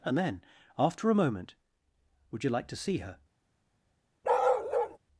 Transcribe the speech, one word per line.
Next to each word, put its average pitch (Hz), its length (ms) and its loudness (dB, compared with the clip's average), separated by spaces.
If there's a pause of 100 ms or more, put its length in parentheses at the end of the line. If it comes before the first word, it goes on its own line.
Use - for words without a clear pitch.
And 139 140 0
then, 151 240 0 (360)
after 170 320 2
a 220 60 4
moment," 117 400 0 (760)
Would 113 120 -6
you 139 60 0
like 123 200 -2
to - 80 -8
see 190 220 -4
her?" - 200 -12 (2000)